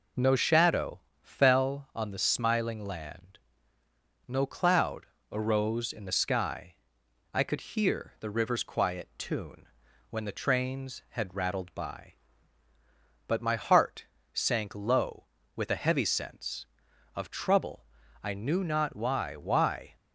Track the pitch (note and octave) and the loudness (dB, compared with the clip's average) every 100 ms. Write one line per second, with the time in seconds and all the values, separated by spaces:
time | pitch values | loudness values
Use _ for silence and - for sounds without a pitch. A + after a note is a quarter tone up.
0 | _ - B2+ C3 - D#3+ F3 G#2 D2 - | _ 0 2 4 4 6 6 2 -2 -8
1 | _ _ - - C3+ B2+ C3 C#3 C#3 - | _ _ -20 4 6 6 2 -4 -8 -4
2 | G#2 G2 - - A#2 A#2 A#2 A2 G2+ F2 | -4 -2 -2 0 2 2 0 -4 -6 -6
3 | D2+ - - - _ _ _ _ _ _ | -8 -12 -18 -20 _ _ _ _ _ _
4 | _ _ - C3 C#3 - F3 F3+ E2+ - | _ _ -4 -2 -2 2 4 4 2 -4
5 | - _ _ G#2+ A2 G#2+ G#2+ A#2 A#2 - | -14 _ _ -4 2 2 2 -2 -4 -8
6 | G2 - - B2 F2+ C2 E2 _ _ _ | -6 -4 0 0 0 -6 -12 _ _ _
7 | _ _ _ - - D3 - G#3+ G#3 G2 | _ _ _ -2 -2 -4 -4 -2 0 0
8 | - _ G#2+ G#2+ A2+ A#2+ - - F#2+ F2+ | -8 _ -4 -2 0 -2 -2 0 0 0
9 | - - - C#3 D#2+ - - _ _ _ | -10 -12 -4 -4 -4 -12 -20 _ _ _
10 | _ A2 G#2+ - - B2+ B2+ C3+ C3 - | _ -6 -6 -2 0 2 0 -4 -8 -12
11 | _ - G2 F#2+ F#2 F#2+ F2+ - D2+ D#2+ | _ -6 -4 -2 -2 -2 -6 -6 -8 -8
12 | F2 _ _ _ _ _ _ _ _ _ | -16 _ _ _ _ _ _ _ _ _
13 | _ _ - A2 A#2 A#2 - F3+ - - | _ _ -4 -2 0 -2 6 6 6 -6
14 | - _ _ - - A#2 G#2 G2+ G#2 B2+ | -20 _ _ -6 -2 -2 -2 -6 2 2
15 | D#2 - _ _ _ - G#2+ F#2+ D#3 D3+ | 2 -6 _ _ _ -6 -2 0 2 2
16 | G#2 - - - - - - _ _ _ | 0 -2 -6 -10 -12 -12 -14 _ _ _
17 | _ - F#2 - - F#3+ G#2 C#2+ _ - | _ -10 -8 -6 4 4 4 -10 _ -20
18 | - - G#2 G2 A#2 F3+ F3 D#3 D3+ G2+ | -20 -8 -6 -2 0 0 0 0 -2 -2
19 | A#2 C3 D#2 D2 E2+ C3 C3+ D2 C2+ _ | -2 -2 -4 -6 0 2 2 -2 -12 _
20 | _ | _